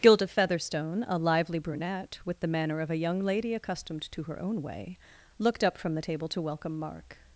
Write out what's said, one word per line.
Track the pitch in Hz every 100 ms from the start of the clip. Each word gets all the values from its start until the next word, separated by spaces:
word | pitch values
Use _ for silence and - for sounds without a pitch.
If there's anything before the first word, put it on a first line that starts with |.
Gilda | 226 214
Featherstone, | 196 - 185 170 - 156 156 185 233
a | 175
lively | 165 160 170 165
brunette, | 156 151 175 190 - -
with | - 175
the | 165
manner | 160 156 156
of | 156
a | 160
young | 165 185
lady | 196 202 233
accustomed | 226 - 180 - 156 -
to | -
her | 156 -
own | 190 220
way, | 143 87 101 185 - - - -
looked | 220 226
up | 190 -
from | 175
the | 156
table | - 156 160
to | 185
welcome | 156 151 160 156
Mark. | 156 82 - - -